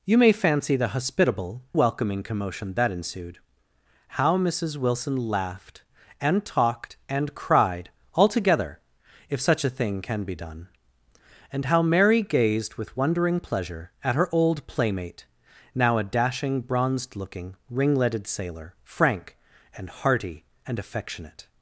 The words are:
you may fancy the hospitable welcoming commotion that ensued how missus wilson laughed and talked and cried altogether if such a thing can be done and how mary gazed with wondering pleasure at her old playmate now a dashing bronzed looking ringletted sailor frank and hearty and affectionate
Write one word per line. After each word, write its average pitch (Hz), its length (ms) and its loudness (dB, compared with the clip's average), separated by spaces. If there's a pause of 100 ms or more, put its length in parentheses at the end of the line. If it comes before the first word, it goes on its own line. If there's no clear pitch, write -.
you 214 140 4
may 240 140 8
fancy 147 460 2
the 123 120 0
hospitable 113 720 -2 (140)
welcoming 110 480 2
commotion 98 520 -6
that 117 180 0
ensued 87 460 -10 (680)
how 156 300 0
missus 165 400 -2
wilson 127 400 0
laughed 98 640 -6 (400)
and 185 240 2
talked - 500 0 (140)
and 139 240 -2
cried 95 560 2 (240)
altogether 175 680 2 (500)
if 131 100 -4
such - 240 2
a 127 60 2
thing 104 320 -4
can 104 220 -4
be 90 100 -6
done 82 340 -12 (840)
and 139 140 -4
how 165 160 2
mary 196 400 4
gazed 113 540 0
with 110 200 -10
wondering 170 440 0
pleasure 87 520 -6 (120)
at 123 120 -2
her 156 160 2
old 165 360 2
playmate 95 580 -4 (480)
now 120 240 2
a 107 60 0
dashing 123 580 -2
bronzed 127 540 -2
looking 95 400 -10 (160)
ringletted 123 560 0
sailor 85 560 -10
frank 117 560 -2 (360)
and 95 140 -12
hearty 104 560 -4 (220)
and 123 100 -4
affectionate - 680 -12 (160)